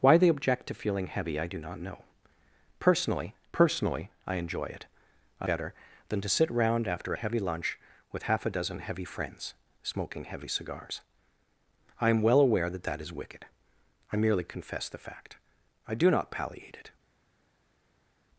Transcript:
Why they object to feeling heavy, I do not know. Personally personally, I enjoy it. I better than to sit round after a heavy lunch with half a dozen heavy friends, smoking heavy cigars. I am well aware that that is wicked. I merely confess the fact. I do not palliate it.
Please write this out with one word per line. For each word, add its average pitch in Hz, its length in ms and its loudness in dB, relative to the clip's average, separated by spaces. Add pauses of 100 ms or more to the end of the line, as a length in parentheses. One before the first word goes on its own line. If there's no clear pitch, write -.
Why 143 160 8
they 175 120 6
object 139 380 0
to - 60 -8
feeling 98 320 -2
heavy, 82 340 -4
I 82 60 -2
do 87 140 -8
not 80 200 -10
know. 90 260 -10 (760)
Personally 95 560 2 (160)
personally, 87 600 2 (160)
I 95 80 -2
enjoy 82 300 -4
it. - 200 -12 (560)
I 95 60 -2
better 82 320 -2 (340)
than 104 120 -2
to 101 80 -6
sit 160 220 2
round 117 360 2
after 90 260 -2
a 82 60 0
heavy 110 240 -2
lunch 87 360 -4 (360)
with 104 100 -6
half 113 240 0
a 107 40 2
dozen 90 280 -4
heavy 92 240 -6
friends, - 520 -8 (280)
smoking 80 400 -6
heavy 73 240 -8
cigars. - 540 -8 (1000)
I 113 100 6
am 113 120 4
well 117 160 6
aware 104 320 4
that 90 140 -8
that 76 160 -4
is 82 120 -10
wicked. - 340 -12 (680)
I 107 40 0
merely 107 280 2
confess - 440 -8
the - 100 -10
fact. - 380 -14 (500)
I 113 80 -4
do 160 160 4
not 113 200 2
palliate - 480 -8
it. - 140 -18 (1500)